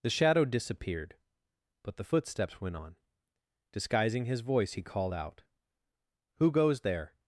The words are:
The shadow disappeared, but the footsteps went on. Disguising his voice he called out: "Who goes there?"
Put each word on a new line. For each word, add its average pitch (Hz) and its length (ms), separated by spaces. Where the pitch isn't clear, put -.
The 120 60
shadow 160 360
disappeared, 98 680
but - 140
the 101 60
footsteps - 600
went 87 160
on. 78 220
Disguising 113 540
his 123 160
voice 123 320
he 95 80
called 92 320
out: 78 300
"Who 160 120
goes 151 300
there?" 85 340